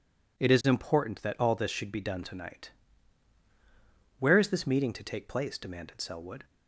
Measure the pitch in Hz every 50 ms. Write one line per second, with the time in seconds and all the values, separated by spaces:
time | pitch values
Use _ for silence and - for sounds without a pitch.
0 | _ _ _ _ _ _ _ _ 131 123 131 123 - 139 127 - - - 160 147
1 | 135 113 101 - - 104 - - 123 117 113 107 113 95 - - 110 101 98 107
2 | 95 104 95 90 87 - - 92 87 - - _ - - _ _ _ _ _ _
3 | _ _ _ _ _ _ _ _ _ _ _ _ _ _ _ - _ _ _ _
4 | _ _ _ _ 127 135 170 208 202 208 196 165 - 139 131 139 139 120 104 -
5 | - - - 107 - - - 120 143 - - - - 98 90 87 82 76 - -
6 | - - 90 85 85 87 - - - _ _ _ _